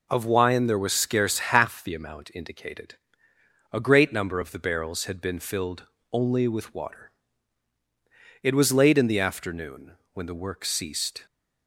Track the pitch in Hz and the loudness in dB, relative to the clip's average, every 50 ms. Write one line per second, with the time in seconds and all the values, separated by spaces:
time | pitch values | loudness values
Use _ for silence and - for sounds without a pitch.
0 | _ _ 131 123 110 113 117 117 120 120 127 123 123 117 110 98 98 95 - - | _ _ -4 -2 0 2 4 4 6 6 4 2 2 0 0 0 0 -2 -2 -2
1 | - - - 107 104 95 - - - - - 120 117 - - - - - 85 80 | -2 0 2 2 2 2 0 -4 -2 4 4 4 4 4 -2 -14 -12 -12 -10 -10
2 | 78 76 80 73 76 - - 87 80 - 80 - - 76 73 - - - - _ | -12 -14 -16 -16 -18 -14 -12 -12 -12 -12 -16 -14 -14 -14 -14 -14 -18 -20 -20 _
3 | _ _ _ _ _ _ _ _ _ _ _ _ _ _ - 110 113 123 139 143 | _ _ _ _ _ _ _ _ _ _ _ _ _ _ -8 -6 2 6 6 6
4 | 147 147 110 107 98 95 92 90 87 - - 92 - 92 85 82 80 80 87 - | 6 4 0 -4 -4 -2 -4 -4 -6 -6 -10 -6 -4 -4 -4 -4 -4 -6 -8 -8
5 | - - 95 90 - 90 90 87 - - 107 98 92 90 90 - - _ _ _ | -8 -8 -10 -6 -6 -6 -6 -6 -8 -8 -6 -6 -6 -6 -8 -12 -16 _ _ _
6 | _ _ - 120 123 123 123 127 123 120 113 110 - - _ 82 76 - - - | _ _ -2 -2 0 0 0 0 0 0 -2 -4 -8 -10 _ -12 -12 -12 -12 -18
7 | - - _ _ _ _ _ _ _ _ _ _ _ _ _ _ _ _ _ _ | -20 -20 _ _ _ _ _ _ _ _ _ _ _ _ _ _ _ _ _ _
8 | _ _ _ _ _ - - _ - 135 131 139 143 113 127 135 139 151 151 143 | _ _ _ _ _ -20 -20 _ -2 2 4 4 4 4 6 6 6 8 8 6
9 | 123 110 110 98 95 92 - - - 90 85 82 80 73 67 67 69 - - _ | 4 4 2 2 2 0 -2 -4 -10 -8 -8 -8 -10 -10 -12 -16 -20 -20 -20 _
10 | _ _ _ 98 87 87 87 85 92 98 90 _ - - - - 90 78 73 - | _ _ _ -10 -8 -8 -8 -8 -8 -8 -10 _ -8 -6 -6 -6 -8 -8 -8 -6
11 | - - _ - - _ _ _ _ _ _ _ _ | -8 -8 _ -14 -20 _ _ _ _ _ _ _ _